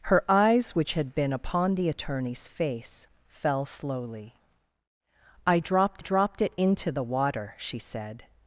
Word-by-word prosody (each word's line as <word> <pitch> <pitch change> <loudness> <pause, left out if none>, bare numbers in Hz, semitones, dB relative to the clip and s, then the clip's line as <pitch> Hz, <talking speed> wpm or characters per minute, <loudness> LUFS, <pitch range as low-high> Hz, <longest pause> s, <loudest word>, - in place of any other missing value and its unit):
Her 185 - +5
eyes 220 +5 +6
which 160 -3 +1
had 150 -6 -2
been 145 -2 0
upon 180 +8 0
the 180 -3 0
Attorney's 130 -4 -5
face, 135 -9 -5 0.2
fell 140 - -1
slowly. 120 -6 -7 1.1
"I 175 -1 +5
dropped 190 +3 +1
dropped 195 +2 +1
it 210 - +1
into 185 -2 +2
the 140 -2 -3
water," 130 -4 -2
she 120 - -5
said. 110 0 -9
150 Hz, 140 wpm, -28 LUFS, 125-185 Hz, 1.1 s, eyes